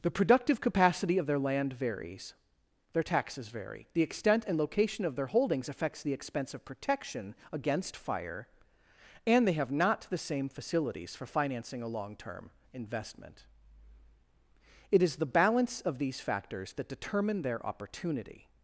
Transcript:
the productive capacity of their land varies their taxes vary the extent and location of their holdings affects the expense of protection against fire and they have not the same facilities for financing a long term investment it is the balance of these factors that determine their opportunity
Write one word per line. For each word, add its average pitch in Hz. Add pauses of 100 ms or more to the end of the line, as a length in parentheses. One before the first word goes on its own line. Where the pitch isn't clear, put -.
the 170
productive 233
capacity 185
of 175
their 147
land 139
varies 110 (600)
their 165
taxes 135
vary 107
the 170
extent 214
and 180
location 202
of 143
their 135
holdings 180
affects 151
the 143
expense -
of 127
protection 147 (160)
against 151
fire 87 (760)
and 233
they 185
have 143
not 165
the 180
same 139
facilities 123
for 131
financing 131
a 117
long 107
term 92 (220)
investment 110 (1500)
it 185
is 165
the 151
balance 220
of 143
these 135
factors 101
that -
determine 208
their 120
opportunity - (140)